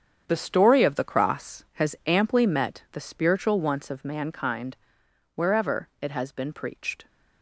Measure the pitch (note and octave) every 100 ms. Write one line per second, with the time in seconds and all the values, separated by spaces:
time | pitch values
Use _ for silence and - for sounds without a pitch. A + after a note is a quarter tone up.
0 | _ _ - E3 - F3+ G#3+ C4+ E3+ C#3
1 | - - F#2+ C#3+ - - _ - D3+ -
2 | - F3+ G#3+ B3 A3+ D3 A#2+ - _ D3+
3 | - - D#3+ F#3+ A3 G#3 D#3 C#3 - C3+
4 | - D3+ D3+ - C3 A2+ B2+ - _ _
5 | _ _ _ - E3+ A3 F3+ A#2 - _
6 | D3 C#3 C3+ - C#3 - B2+ - - -
7 | - _ _ _